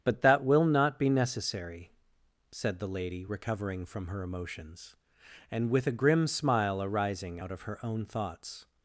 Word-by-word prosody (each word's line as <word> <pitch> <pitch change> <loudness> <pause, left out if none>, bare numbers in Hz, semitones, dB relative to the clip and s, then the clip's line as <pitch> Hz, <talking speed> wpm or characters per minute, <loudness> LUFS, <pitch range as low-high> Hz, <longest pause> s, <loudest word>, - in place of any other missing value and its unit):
"But 125 -3 0
that 135 +1 +8
will 145 +5 +6
not 145 -2 +4
be 140 -2 +2
necessary," 105 -10 -1 0.6
said 90 - -4
the 105 - -5
lady, 90 -1 -6
recovering 100 -2 -5
from 95 -2 -9
her 100 +1 -6
emotions, 90 -2 -10 0.6
and 115 +1 -1
with 130 0 +2
a 140 - +2
grim 150 +7 +4
smile 110 -10 +1
arising 100 -3 -3
out 95 +2 -10
of 95 - -10
her 105 +3 -10
own 110 -2 -4
thoughts. 105 - -8
105 Hz, 165 wpm, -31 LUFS, 95-130 Hz, 0.6 s, that